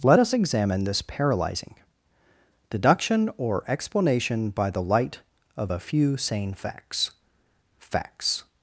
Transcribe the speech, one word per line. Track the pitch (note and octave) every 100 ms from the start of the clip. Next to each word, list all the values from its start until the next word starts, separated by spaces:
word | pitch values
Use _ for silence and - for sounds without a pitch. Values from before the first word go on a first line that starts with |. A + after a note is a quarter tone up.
Let | B2+ F3+
us | A#3
examine | B3+ F#3 A2+ G2+ F#2+
this | G2 F#2+
paralyzing | - - C#3+ G#2 E2 F#2+ - - _ _ _ _ _ _ _ _ _
Deduction | G#2 B2 E3+ - A3 A3 -
or | A#2+ F#2+ -
Explanation | C#3+ - G#3 F3 B2 - A#2 G#2+
by | G2 G2
the | F#2+
light | F2+ G#2+ C3+ - _ _ _
of | - G2+
a | F2
few | - D3+ C#3+ C3+
sane | - G#2 G2
facts | F#2+ - - _ - - _ _ _ _ _ _ _
facts. | - F2+ - - - - - _